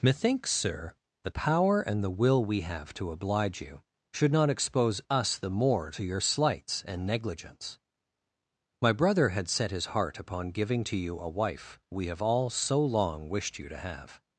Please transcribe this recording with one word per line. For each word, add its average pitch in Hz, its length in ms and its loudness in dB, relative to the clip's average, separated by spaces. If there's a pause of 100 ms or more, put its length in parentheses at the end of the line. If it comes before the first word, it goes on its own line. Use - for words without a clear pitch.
Methinks, 226 480 4
Sir, 82 440 -2 (260)
the - 80 -4
power 180 540 2
and 104 200 0
the 98 80 0
will 120 360 4
we 101 160 0
have 82 320 -6
to 90 180 -4
oblige 98 480 -2
you, 73 220 -12 (320)
should 147 180 2
not 151 180 4
expose 120 600 0
us 131 280 0
the 98 120 -4
more 98 420 2
to 101 140 -6
your 92 160 -2
slights - 680 0
and 90 180 -4
negligence. 101 760 -6 (1000)
My 117 120 6
brother 165 360 4
had 92 200 -2
set 104 220 -2
his 92 160 -4
heart 98 300 -2
upon 90 340 -6
giving 107 340 -2
to 110 100 -4
you 87 240 -4
a 85 80 -8
wife 87 640 -4
we 92 180 -2
have 87 140 -6
all 120 280 2
so - 300 0
long 98 480 2
wished 98 320 -4
you - 80 -12
to - 80 -10
have. 85 460 -10 (160)